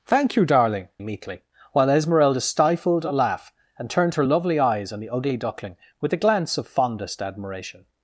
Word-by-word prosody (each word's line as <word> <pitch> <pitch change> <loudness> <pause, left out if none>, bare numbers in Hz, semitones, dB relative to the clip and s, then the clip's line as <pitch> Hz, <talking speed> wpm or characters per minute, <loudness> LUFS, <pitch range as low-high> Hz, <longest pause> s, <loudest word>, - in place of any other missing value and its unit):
"Thank 260 +1 +2
you, 210 -6 +4
darling!" 115 - +2
meekly, 105 0 -10 0.3
while 135 -1 +3
Esmeralda 150 -3 +4
stifled 165 +5 +1
a - - -3
laugh 140 - -1 0.3
and 120 -1 -10
turned 175 -2 +1
her 150 -3 +1
lovely 155 +3 +1
eyes 105 -7 0
on 105 - -9
the 110 - -11
ugly 125 +1 -3
duckling 105 -5 -8 0.2
with 150 - -3
a 180 - 0
glance 210 -4 +1
of - - -5
fondest 110 -5 -3
admiration. 95 -1 -10
135 Hz, 180 wpm, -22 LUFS, 110-165 Hz, 0.3 s, you